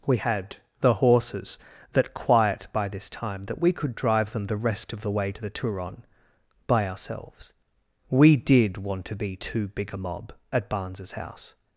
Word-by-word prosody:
We 130 -3 +3
had 105 -5 -2 0.2
the 125 -3 +6
horses 120 +2 +3 0.3
that - - +2
quiet 110 -4 +3
by 105 -2 -1
this 100 0 -3
time 100 -4 -7
that 125 - -7
we 175 +1 +5
could 145 -8 -5
drive 110 -2 +1
them 110 -4 -4
the 105 +1 -3
rest 110 0 -2
of 110 - -8
the 105 -2 -3
way 100 -1 -1
to 105 - -15
the 105 -2 -6
Turon 95 -6 -5 0.6
by 110 -4 +3
ourselves. 95 0 -7 0.6
We 150 +4 +9
did 120 -6 +4
want 95 -2 -6
to 105 - -6
be 100 -2 -5
too 105 0 -3
big 100 0 -7
a - - -6
mob 90 -2 -8 0.2
at - - -1
Barnes's 95 -2 -5
house. - - -10
105 Hz, 185 wpm, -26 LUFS, 100-120 Hz, 0.6 s, We